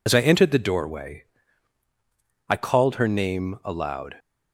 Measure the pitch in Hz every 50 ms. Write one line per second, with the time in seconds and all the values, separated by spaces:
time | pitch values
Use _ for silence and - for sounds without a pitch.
0 | _ - - 120 120 147 170 175 196 156 139 135 98 98 92 90 76 78 78 73
1 | 69 71 71 73 _ _ _ _ _ _ _ _ _ _ _ _ _ _ _ _
2 | _ _ _ _ _ _ _ _ _ _ 107 - - - - 127 127 135 127 -
3 | 123 110 104 101 98 92 92 92 92 92 95 - _ 101 87 82 80 73 69 67
4 | 67 - - - _ _ _ _ _ _